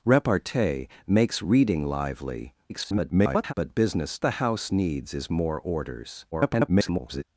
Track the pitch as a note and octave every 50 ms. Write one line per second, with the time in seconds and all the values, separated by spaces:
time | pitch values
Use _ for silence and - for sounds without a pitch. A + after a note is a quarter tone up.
0 | _ A#2 B2+ C#3+ - - G2+ F2 - - - C3 A2 E2 C#2+ C2 C2 - - -
1 | _ - F#2+ G#2+ A#2+ - - - - E2+ A#2 C3+ C3+ G#2+ F2+ D#2 D2 C#2+ C#2+ C#2+
2 | C#2+ C#2+ C2+ - C#2 C2+ B1 A1+ A#1+ B1+ _ _ _ _ - - - - G2 G#2
3 | E2 - E2+ F#2+ G2+ B2+ C#3 G#3+ - - C#3 - D#2+ C2+ _ - A2 G#2 - F#2
4 | D2+ - - - - C#3 A#2 - B2+ A#2+ A2+ G#2 - - F#2+ F#2+ F#2+ E2+ D2+ C#2
5 | A#1+ - - C#2+ C2+ - E2+ E2 E2 D#2+ D#2 D2+ - F2+ E2+ D#2 C#2+ C2+ B1+ A#1
6 | A#1 - - - - _ D#2+ D#2+ C#3+ C#3 - A#2 - - F2+ G2+ - - F2 F2+
7 | B1+ - - C#2 C#2+ _ _